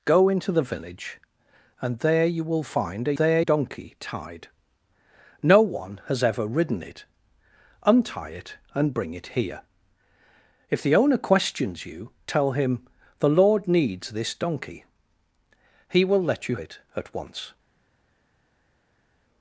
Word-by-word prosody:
"Go 185 Hz, +5 st, +6 dB
into 195 Hz, 0 st, -1 dB
the 165 Hz, -3 st, +3 dB
village, 90 Hz, -, -9 dB, 0.6 s
and 125 Hz, -2 st, -4 dB
there 160 Hz, +3 st, +3 dB
you 165 Hz, -1 st, -1 dB
will 160 Hz, -1 st, -2 dB
find 115 Hz, -2 st, -4 dB
a 145 Hz, -, +2 dB
there 160 Hz, +2 st, +3 dB
donkey 150 Hz, -5 st, -1 dB
tied. 85 Hz, +1 st, -10 dB, 0.9 s
No 195 Hz, +8 st, +9 dB
one 100 Hz, -, -4 dB
has 130 Hz, -3 st, -2 dB
ever 120 Hz, -2 st, +1 dB
ridden 120 Hz, -, -1 dB
it. -, -, -15 dB, 0.8 s
Untie 225 Hz, +3 st, +3 dB
it 425 Hz, 0 st, -14 dB, 0.2 s
and 145 Hz, -1 st, 0 dB
bring 115 Hz, -9 st, -4 dB
it 90 Hz, -, -12 dB
here. -, -, -4 dB, 1.1 s
If -, -, -1 dB
the 145 Hz, +2 st, +4 dB
owner 260 Hz, +2 st, +5 dB
questions 190 Hz, -, 0 dB
you, -, -, -13 dB
tell 140 Hz, -2 st, +1 dB
him, 125 Hz, -2 st, -2 dB, 0.3 s
'The 145 Hz, -, +4 dB
Lord 200 Hz, +5 st, +5 dB
needs 160 Hz, -, +1 dB
this 110 Hz, +1 st, -4 dB
donkey.' 170 Hz, -5 st, -6 dB, 1.1 s
He 180 Hz, +1 st, +5 dB
will 195 Hz, 0 st, +3 dB
let 165 Hz, -, -2 dB
you 125 Hz, -, -1 dB
it -, -, -13 dB, 0.2 s
at -, -, -8 dB
once." -, -, -9 dB
150 Hz, 135 wpm, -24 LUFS, 120-180 Hz, 1.1 s, No